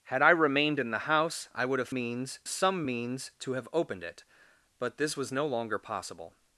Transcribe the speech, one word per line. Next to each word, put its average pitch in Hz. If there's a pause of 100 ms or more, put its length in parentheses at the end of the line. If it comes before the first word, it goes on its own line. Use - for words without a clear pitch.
Had 131
I 151
remained 147
in 117
the 107
house, 156
I 120
would 131
have 120
means 123
some 185
means 123
to 131
have 127
opened 117
it; 85 (540)
but 120
this 151
was 131
no 143
longer 117
possible. 90 (240)